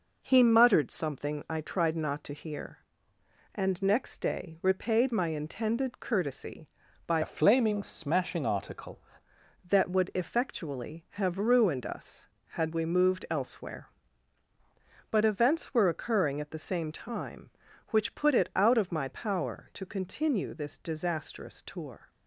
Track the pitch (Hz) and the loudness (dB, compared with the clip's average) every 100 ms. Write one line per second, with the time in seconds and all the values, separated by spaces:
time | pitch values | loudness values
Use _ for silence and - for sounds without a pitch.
0 | _ _ - 254 240 226 240 190 127 - | _ _ 4 6 8 8 8 6 2 -4
1 | 156 139 147 147 - 160 151 - 165 165 | -4 -2 -4 -4 -4 -6 -2 0 0 0
2 | 156 147 - 151 160 147 143 - _ _ | -2 -4 -6 -10 -8 -8 -8 -14 _ _
3 | _ _ _ _ _ - 190 185 196 220 | _ _ _ _ _ -2 -2 0 2 2
4 | - - 160 - 165 160 190 190 - 226 | -2 -4 -4 -2 -8 -2 0 0 0 2
5 | 262 214 170 156 151 - 220 233 262 - | 2 0 0 -2 -6 -4 -2 0 -2 -4
6 | - 208 151 - - - - _ _ _ | -2 0 0 -6 -10 -12 -18 _ _ _
7 | - 165 - - 160 254 220 208 196 - | -2 -2 -2 2 4 4 2 0 -2 -2
8 | 139 175 175 170 123 101 - - - - | 0 0 0 -2 0 -2 -2 -10 -10 -14
9 | _ - _ _ _ _ - 196 - 185 | _ -20 _ _ _ _ 0 2 2 0
10 | 180 185 170 240 277 - 156 131 120 165 | 0 -4 -2 -2 -2 -6 -6 -6 -6 -10
11 | _ - 190 175 220 247 202 131 - - | _ -2 -2 0 2 4 4 2 -4 -8
12 | - - - _ _ - 160 165 165 180 | -12 -20 -20 _ _ -4 -2 0 0 2
13 | 185 185 - 156 127 - - - - _ | 2 0 -4 -4 -4 -8 -10 -10 -14 _
14 | _ _ _ _ _ _ _ _ _ - | _ _ _ _ _ _ _ _ _ -20
15 | _ 214 220 196 240 320 - 247 190 165 | _ 2 2 4 2 2 0 2 2 2
16 | - 220 151 143 147 156 - 175 160 - | 0 2 2 0 -4 -8 -4 -2 -2 -6
17 | - 220 135 69 - _ _ - _ 220 | -8 -6 -6 -10 -16 _ _ -20 _ -2
18 | - - 294 262 175 - 208 247 190 165 | -2 0 2 2 2 2 2 2 0 -2
19 | 135 - 220 190 131 101 - - 185 196 | -4 -6 -2 0 -2 -4 -12 -12 -6 -6
20 | 185 - 311 233 123 156 147 - - 156 | -6 -2 0 0 -2 -4 -8 -6 -6 -2
21 | 175 160 - - - - - 180 147 110 | -2 -2 -6 -12 -10 -10 -10 -8 -10 -12
22 | - _ | -20 _